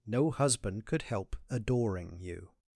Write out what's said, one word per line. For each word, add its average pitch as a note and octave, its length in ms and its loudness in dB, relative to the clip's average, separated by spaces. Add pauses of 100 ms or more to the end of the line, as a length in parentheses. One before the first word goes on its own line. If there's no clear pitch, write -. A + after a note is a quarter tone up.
No C3 260 4
husband A2 540 2
could D#3+ 180 0
help G2 320 -2 (140)
adoring G#2 680 0
you." F2+ 320 -10 (240)